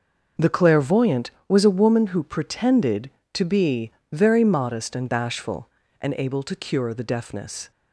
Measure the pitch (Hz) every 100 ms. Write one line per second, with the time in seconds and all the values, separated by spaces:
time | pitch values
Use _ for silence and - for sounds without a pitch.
0 | _ _ _ - 156 - 175 156 135 202
1 | 240 123 120 _ _ 196 208 185 220 226
2 | 208 180 143 - 151 - 247 254 143 104
3 | 131 _ _ - 175 202 170 120 113 _
4 | _ 151 214 226 220 160 123 113 - 127
5 | 123 120 120 - - 87 - _ _ _
6 | 143 - 131 139 135 190 - 143 120 113
7 | 113 120 - 101 113 - - _ _